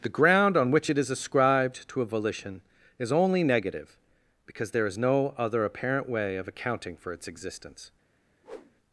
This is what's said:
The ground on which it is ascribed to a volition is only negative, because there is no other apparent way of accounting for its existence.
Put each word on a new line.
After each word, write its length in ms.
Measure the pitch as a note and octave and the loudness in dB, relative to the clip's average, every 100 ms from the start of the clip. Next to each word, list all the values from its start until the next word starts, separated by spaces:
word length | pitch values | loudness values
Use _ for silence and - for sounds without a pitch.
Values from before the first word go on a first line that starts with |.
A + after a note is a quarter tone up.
The 80 | - | -4
ground 480 | - D#3+ F#3+ G3+ E3+ | 4 6 6 4 4
on 140 | B2 | 4
which 180 | D3+ - | 2 2
it 100 | C#3+ | 0
is 120 | B2+ | 0
ascribed 760 | C3 - C#3 C3 C3+ B2+ - - | -4 0 4 4 4 0 -4 -8
to 100 | C3+ | -4
a 60 | A2+ | -2
volition 560 | A2 G#2+ - G2+ F#2 _ _ _ _ | -2 -2 -4 -12 -14 _ _ _ _
is 140 | A#2 | 0
only 320 | D3+ F#3+ F#3 | 2 4 4
negative, 540 | D#3 A#2+ F#2+ D#2+ D2 _ _ _ _ _ - | 4 2 0 -8 -14 _ _ _ _ _ -20
because 260 | - G#2+ | -8 -4
there 140 | A#2+ G#2+ | 0 -2
is 120 | F#2+ | 0
no 360 | B2 C#3 C#3 - | 0 2 0 -4
other 300 | A2+ A2+ G#2 | -2 0 -2
apparent 420 | - B2+ C3+ B2+ | -4 -4 -4 -2
way 300 | A2+ G2+ F#2+ | -4 -2 -4
of 100 | F#2+ | -8
accounting 480 | - B2+ A2+ F#2 E2+ | -8 -6 -6 -8 -12
for 160 | F#2 | -12
its 160 | E2+ - | -10 -12
existence. 640 | E2 F#2 - E2 - - _ _ _ _ _ - - - _ _ | -12 -12 -12 -18 -20 -20 _ _ _ _ _ -18 -18 -18 _ _